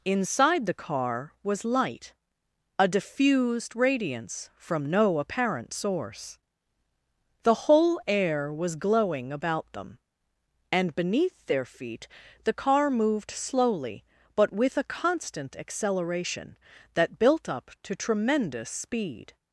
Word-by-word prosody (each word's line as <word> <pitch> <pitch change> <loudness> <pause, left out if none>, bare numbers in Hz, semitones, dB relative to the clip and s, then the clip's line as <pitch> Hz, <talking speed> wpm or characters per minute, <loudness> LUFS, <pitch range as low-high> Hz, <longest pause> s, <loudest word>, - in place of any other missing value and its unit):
Inside 225 - +3
the 175 - 0
car 130 -2 -4
was 205 -1 -2
light, 260 - -1 0.6
a 190 - +7
diffused 240 +4 +1
radiance 225 - -1
from 155 -5 -4
no 195 -3 +4
apparent 225 - -2
source, 195 -4 -5 1.0
the 230 +3 +3
whole 335 +3 +7
air 155 -8 +1
was 165 +1 -4
glowing 170 - +1
about 160 +2 -3
them. - - -13 0.7
And 180 -3 +2
beneath 260 - 0
their 130 -1 0
feet 115 -2 -12 0.4
the 220 - +2
car 275 +5 +3
moved 215 -4 0
slowly 240 - -1 0.3
but 210 -2 +4
with 255 +8 +1
a 285 - +1
constant 315 - -3
acceleration 175 0 -4 0.4
that 165 -1 +1
built 280 +8 +4
up - - -7
to 200 - -6
tremendous 210 - -1
speed. 195 - -6
200 Hz, 115 wpm, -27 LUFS, 160-250 Hz, 1.0 s, a